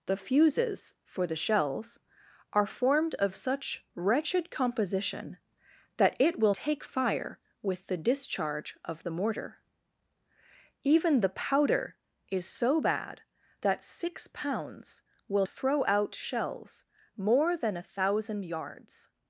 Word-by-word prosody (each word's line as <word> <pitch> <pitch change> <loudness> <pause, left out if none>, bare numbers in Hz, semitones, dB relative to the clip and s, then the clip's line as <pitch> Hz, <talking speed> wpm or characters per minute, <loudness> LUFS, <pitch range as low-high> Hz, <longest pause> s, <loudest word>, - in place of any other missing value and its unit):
The 195 - 0
fuses 315 - +3
for 180 -2 -2
the 160 - -3
shells 185 +4 0 0.5
are 210 0 +5
formed 285 +9 +2
of 200 -1 0
such 270 +5 -2
wretched 300 - +1
composition 220 - -1 0.6
that - - +5
it 335 - +4
will 210 -2 +5
take 300 +8 -2
fire 255 -4 -1 0.2
with 190 -1 -3
the 185 - 0
discharge 160 - -1
of 165 -1 -7
the 175 - -4
mortar. 205 +7 -3 1.2
Even 310 -2 +5
the 190 - +3
powder 280 +9 +1 0.3
is 185 -2 -1
so 275 +11 +3
bad - - -1 0.4
that - - +2
six 345 0 -4
pounds - - -6 0.3
will 200 -1 +2
throw 270 +5 0
out 205 +1 +2
shells - - -5 0.3
more 275 - +3
than 220 - -1
a 175 - -5
thousand 200 +2 -1
yards. 165 -1 -8
215 Hz, 125 wpm, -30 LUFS, 190-280 Hz, 1.2 s, are